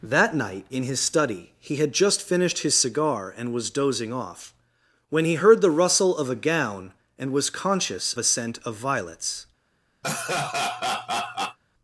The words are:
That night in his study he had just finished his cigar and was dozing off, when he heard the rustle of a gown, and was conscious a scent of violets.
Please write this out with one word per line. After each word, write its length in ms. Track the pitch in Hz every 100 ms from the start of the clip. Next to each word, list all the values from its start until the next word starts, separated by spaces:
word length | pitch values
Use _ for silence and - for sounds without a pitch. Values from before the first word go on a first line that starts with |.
That 320 | 110 147 214
night 300 | 160 104 95 -
in 100 | 131
his 160 | 127 135
study 540 | - 160 143 95 - _
he 160 | -
had 180 | 147 151
just 300 | - 202 196
finished 360 | - 180 175 -
his 200 | 151 -
cigar 540 | 127 127 151 117 95 107
and 160 | 120
was 160 | 120 110
dozing 420 | 143 139 117 113
off, 400 | 123 95 85 - _ _ _ _ _ _
when 160 | 156
he 100 | 165
heard 260 | 160 196 226
the 100 | 185
rustle 460 | 151 180 - 190 175
of 120 | 131
a 60 |
gown, 580 | 117 147 160 123 98 95 _ _ -
and 120 | 135
was 200 | 139 135
conscious 640 | - 190 196 - 92 - -
a 60 |
scent 340 | 110 - 117 117 120
of 100 | 107
violets. 680 | 131 131 87 - - - - _ _ _ _ _ - - - 175 - - - - 127 123 - 120 120 - 127 - _ _